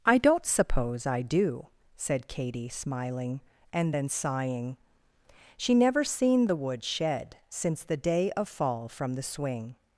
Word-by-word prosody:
"I 230 +2 +9
don't 315 +5 +5
suppose 120 - +1
I 125 -3 0
do," 155 +3 0 0.3
said 130 -3 -2
Katy, 125 -3 -6
smiling, 125 +1 -5 0.3
and 170 -2 0
then 140 -2 -1
sighing. 130 -2 -2 0.8
She 245 - +3
never 260 +4 +6
seen 255 -2 +4
the 180 - +2
wood 130 -6 -5
shed 150 +2 -2
since 165 -4 -2
the 160 - -2
day 170 +6 +1
of 205 0 -2
fall 120 -9 -2
from 130 +1 -5
the 135 - -5
swing. 125 -4 -5
135 Hz, 150 wpm, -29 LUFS, 125-180 Hz, 0.8 s, I